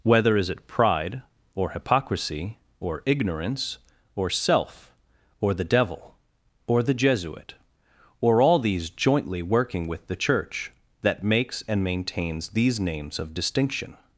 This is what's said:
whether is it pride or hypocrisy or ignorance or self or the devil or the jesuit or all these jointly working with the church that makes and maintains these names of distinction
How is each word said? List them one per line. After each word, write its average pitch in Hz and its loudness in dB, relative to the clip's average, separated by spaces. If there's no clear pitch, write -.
whether 113 6
is 92 2
it - -10
pride 95 2
or 92 -2
hypocrisy 101 -2
or 85 -6
ignorance 113 -2
or 95 -2
self - -2
or 101 0
the 90 -2
devil 104 0
or 120 2
the 131 2
jesuit 117 -2
or 117 4
all 160 6
these 92 0
jointly 92 0
working 95 0
with 82 -6
the 92 -6
church - -4
that 101 0
makes 110 0
and 101 0
maintains 90 -4
these 117 0
names 78 -4
of 80 -8
distinction - -4